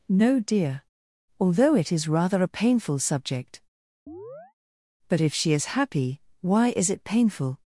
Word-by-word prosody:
"No, 225 +7 +4
dear. 175 - -2 0.6
Although 235 - +4
it 170 - 0
is 160 -2 -1
rather 175 +5 +1
a 185 +1 -2
painful 220 - +1
subject." 135 -2 -4 1.5
"But 175 -3 0
if 155 -3 +1
she 160 - +1
is 150 - 0
happy, 145 - -2 0.2
why 215 +6 +3
is 190 -5 +1
it 195 - -5
painful?" 190 - -1
180 Hz, 140 wpm, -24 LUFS, 150-220 Hz, 1.5 s, No